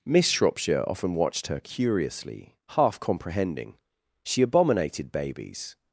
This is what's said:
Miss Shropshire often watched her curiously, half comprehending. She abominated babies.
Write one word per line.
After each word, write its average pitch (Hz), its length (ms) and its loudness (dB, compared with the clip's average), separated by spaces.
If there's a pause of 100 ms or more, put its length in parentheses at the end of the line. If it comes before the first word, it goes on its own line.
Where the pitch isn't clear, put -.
Miss 165 240 4
Shropshire - 580 2
often 90 260 -4
watched 85 320 0
her 69 140 -4
curiously, 78 960 -4 (140)
half 127 300 2
comprehending. 85 760 -2 (460)
She - 180 0
abominated 120 720 2
babies. 65 640 -8 (180)